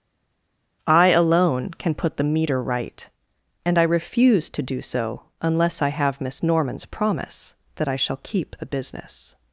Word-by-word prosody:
I 170 +4 +7
alone 170 -4 +4
can 165 -3 -1
put 160 +1 -3
the 145 - 0
meter 150 -3 +1
right, 125 -1 -5 0.6
and 175 0 +2
I - - +7
refuse 170 +4 +3
to - - -4
do 130 0 -5
so 115 -3 -3 0.2
unless 165 0 +1
I 140 - +2
have 140 -2 -1
Miss 130 0 -5
Norman's 160 -5 0
promise 210 -8 -3 0.2
that 155 - -2
I 135 - -1
shall 135 0 -1
keep 190 -7 -4
the - - -9
business." 135 -2 -8
160 Hz, 160 wpm, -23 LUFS, 135-170 Hz, 0.6 s, I